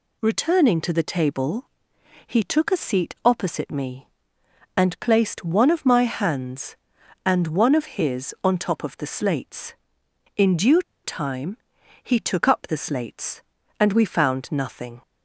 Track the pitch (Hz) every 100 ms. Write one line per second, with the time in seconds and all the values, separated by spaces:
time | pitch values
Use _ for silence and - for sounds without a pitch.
0 | _ _ 220 - - 370 277 165 165 165
1 | 156 175 147 135 135 214 _ _ _ _
2 | _ - _ 233 - 302 - 370 - 190
3 | 175 - - 240 180 - - 143 131 127
4 | _ _ _ _ _ _ _ - 185 -
5 | - 226 220 - 165 185 269 339 254 247
6 | 247 - 190 139 127 131 - - _ _
7 | _ _ - 185 160 160 240 311 - -
8 | 156 127 131 - 185 180 - 160 143 -
9 | 147 - 208 151 - - - - _ _
10 | _ _ _ - 196 170 214 330 - _
11 | - - 143 127 151 220 _ _ _ _
12 | - 240 - 170 - 220 - 156 - 135
13 | 120 - - - _ _ _ _ 208 208
14 | 214 - 143 131 - 143 131 - 123 120
15 | _ _